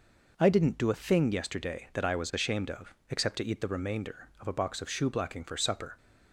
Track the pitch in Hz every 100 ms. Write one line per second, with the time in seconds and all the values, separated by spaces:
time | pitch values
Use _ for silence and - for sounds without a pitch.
0 | _ _ _ _ 175 190 151 - 113 104
1 | - 180 135 98 - 92 87 82 - -
2 | 92 90 85 95 - 107 92 - - _
3 | _ - - - 110 107 101 92 98 110
4 | 98 - - - 104 95 95 - - -
5 | 135 117 90 - 82 80 - - - -
6 | - _ _